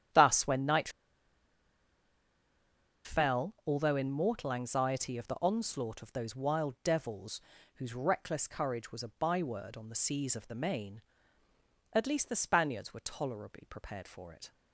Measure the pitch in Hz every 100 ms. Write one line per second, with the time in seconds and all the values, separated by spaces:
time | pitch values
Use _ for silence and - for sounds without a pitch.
0 | _ - 143 - - 131 139 151 - -
1 | _ _ _ _ _ _ _ _ _ _
2 | _ _ _ _ _ _ _ _ _ _
3 | - - 143 123 165 - - 143 151 139
4 | 135 139 190 226 143 123 123 135 131 135
5 | - 120 - - 180 226 226 - 117 107
6 | 110 127 113 123 135 156 147 123 175 160
7 | - 101 104 - - - - - 127 120
8 | 147 196 - 156 - - 139 120 - 120
9 | 117 _ 160 180 151 104 104 104 110 113
10 | - 143 135 117 - 117 165 147 101 107
11 | _ _ _ _ _ _ _ _ _ 226
12 | 262 294 - 233 - 175 156 107 - 110
13 | - - 139 107 104 - - - - 101
14 | 90 - 87 78 - _ _